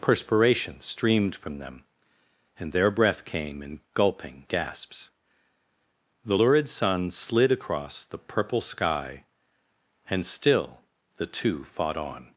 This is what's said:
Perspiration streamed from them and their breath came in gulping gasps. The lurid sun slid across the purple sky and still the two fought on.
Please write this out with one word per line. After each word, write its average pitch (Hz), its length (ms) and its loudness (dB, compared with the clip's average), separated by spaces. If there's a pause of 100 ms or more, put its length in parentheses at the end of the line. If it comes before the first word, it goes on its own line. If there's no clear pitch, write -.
Perspiration 117 800 2
streamed 107 540 0
from 73 240 -12
them 65 240 -14 (760)
and 80 140 -8
their 92 180 4
breath 104 320 2
came 73 380 -6
in 71 180 -12 (140)
gulping 71 540 -2
gasps. - 640 -6 (1160)
The 98 120 2
lurid 135 340 6
sun 90 420 0
slid 123 420 2
across 73 520 -4
the - 140 -14
purple - 420 -2
sky 71 640 -4 (840)
and 92 160 -2
still 95 580 0 (340)
the 85 100 -4
two 80 380 -2
fought 78 320 -4
on. 69 300 -10 (100)